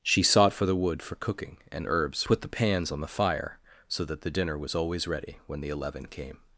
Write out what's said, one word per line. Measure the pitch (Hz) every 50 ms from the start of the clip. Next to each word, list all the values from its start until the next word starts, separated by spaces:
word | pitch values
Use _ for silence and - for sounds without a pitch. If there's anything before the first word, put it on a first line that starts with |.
| _
She | - - 101 92
sought | - - 104 101 98 -
for | - 101
the | 92 95
wood | 90 90 90 80 78
for | - - -
cooking | - - - 104 - - - - - - -
and | - 80 85
herbs | - - 85 78 71 71 - -
put | - 113 -
the | - -
pans | - - 117 107 98 90 85 -
on | 76 71
the | 78
fire | - - - 107 92 82 - - - - - _ - - - - _
so | - - 90
that | 73 78 73
the | - 85
dinner | 73 95 90 82 76 73
was | 73 69 -
always | 85 82 82 87 85 -
ready | 85 80 76 - - - - -
when | - 76 73
the | 71 73
eleven | 73 73 69 71 67 67 69
came. | - - - 69 65 67 - _ _ _